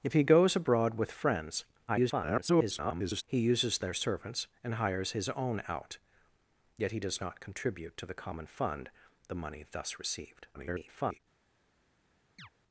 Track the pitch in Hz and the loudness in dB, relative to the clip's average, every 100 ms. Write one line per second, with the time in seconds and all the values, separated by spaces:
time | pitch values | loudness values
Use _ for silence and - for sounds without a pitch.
0 | 135 160 139 160 185 185 160 117 113 113 | 4 4 10 8 8 4 4 4 4 0
1 | 107 - 147 95 78 - - _ - 113 | -4 0 0 0 -2 -8 -10 _ -2 2
2 | 123 135 80 107 - 170 110 - 80 87 | 2 2 0 -2 4 4 4 -2 -4 -2
3 | 95 98 - 131 117 120 120 - 92 87 | -2 -4 -2 2 4 2 2 0 -2 -2
4 | - 92 98 127 - _ 123 113 104 92 | -2 -2 -4 -8 -8 _ -6 0 0 0
5 | 95 110 95 135 127 107 - 80 - - | -2 -2 -4 -2 -2 -2 -4 -8 -8 -18
6 | _ _ _ _ _ _ _ - 98 110 | _ _ _ _ _ _ _ -4 -4 -2
7 | 95 - 92 - - 92 127 87 82 - | -4 -4 -6 -8 -12 -4 -4 -4 -12 -12
8 | 90 92 98 80 78 - 120 73 64 - | -12 -10 -8 -8 -10 -4 -2 -2 -8 -18
9 | - _ - 90 78 73 76 87 - - | -20 _ -8 -6 -6 -10 -10 -8 -8 -8
10 | - - 76 - - - 73 87 - - | -8 -8 -12 -18 -20 -12 -6 -6 -8 -4
11 | 127 - _ _ _ _ _ _ _ _ | -4 -4 _ _ _ _ _ _ _ _
12 | _ _ _ - - _ _ | _ _ _ -20 -20 _ _